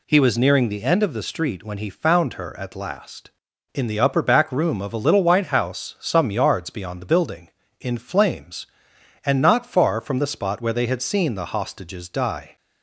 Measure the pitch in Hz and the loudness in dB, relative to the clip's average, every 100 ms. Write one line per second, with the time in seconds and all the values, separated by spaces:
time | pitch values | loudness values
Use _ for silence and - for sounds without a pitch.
0 | _ 151 127 110 135 143 120 101 117 185 | _ 4 4 4 4 4 2 0 0 2
1 | 202 117 - - 160 90 104 104 107 - | 0 -2 -6 -4 -4 -4 -6 -6 -6 -2
2 | 160 175 147 - 87 - 98 98 95 69 | 2 2 0 -6 -10 -8 -10 -8 -8 -8
3 | - - - _ _ _ _ - 120 107 | -14 -20 -20 _ _ _ _ -4 -2 2
4 | 131 - 117 131 156 127 165 107 98 113 | 2 2 4 4 4 -2 -2 -2 -4 0
5 | 120 196 170 185 190 131 90 - - - | 2 4 4 2 2 -2 -2 -6 -14 -12
6 | - 165 135 104 147 104 82 101 92 90 | 0 0 2 2 2 0 -4 -8 -8 -10
7 | 90 175 147 92 - _ _ _ 127 120 | 0 0 0 -8 -16 _ _ _ -6 -6
8 | - 190 208 87 80 - - _ _ _ | -2 2 2 -2 -12 -16 -16 _ _ _
9 | _ _ - 139 151 240 - - 120 107 | _ _ -2 2 4 2 0 2 2 0
10 | - 127 139 - 98 101 117 113 117 123 | -2 -2 -2 -2 -4 -2 -2 0 -2 -2
11 | - 202 165 98 85 110 95 - 87 92 | -2 0 0 -2 -4 -4 -4 -8 -12 -10
12 | 87 135 123 78 - _ _ _ | -8 -4 -2 -4 -10 _ _ _